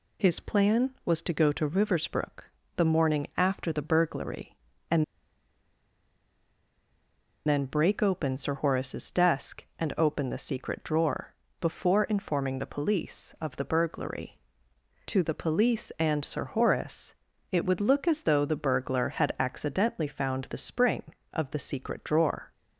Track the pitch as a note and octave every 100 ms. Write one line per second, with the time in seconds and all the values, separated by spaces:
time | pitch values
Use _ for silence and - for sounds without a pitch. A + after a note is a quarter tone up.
0 | _ _ F#3+ - - G3+ G3+ A3+ C4 -
1 | - E3 - D#3 D3+ C#3+ D3 F3+ G#3 E3+
2 | - - - - - _ _ - D#3+ D#3+
3 | D#3+ D3+ C#3+ - F#3 F#3+ - D#3 C#3+ E3
4 | E3 - - - - _ _ _ _ E3
5 | D3+ _ _ _ _ _ _ _ _ _
6 | _ _ _ _ _ _ _ _ _ _
7 | _ _ _ _ D3+ C#3+ C3+ D3+ E3 G#3
8 | G3+ F#3 C#3 C3 - C#3 C#3+ C3 C3 C3
9 | - - F3 C3+ - - - - D#3 -
10 | D#3 D3 C3+ B2+ - C3 - - - D#3
11 | D#3+ - - _ _ _ G3 - F3+ G3+
12 | G#3+ G#3 - C#3+ C3+ C3 B2+ - D#3 G#3
13 | - - - - D#3 - C3+ E3 E3 -
14 | - - - _ _ _ _ _ _ _
15 | - G3 D#3+ D3+ E3 D#3+ A#3+ A3+ - -
16 | D#3+ D3 - - C3 G#3+ A#3 C3 - -
17 | - _ _ _ _ F3+ - F3 G3+ C#4+
18 | E4+ D4+ - D3 D3 D3+ C#3 C3 B2+ C3
19 | B2+ - C#3+ - C3 - D3 C3+ A3+ -
20 | D3 - C3+ C3 C3 C3 - - B3 C3
21 | - - _ - D3 D3 - C3 - -
22 | - D#3 D#3+ - - _ _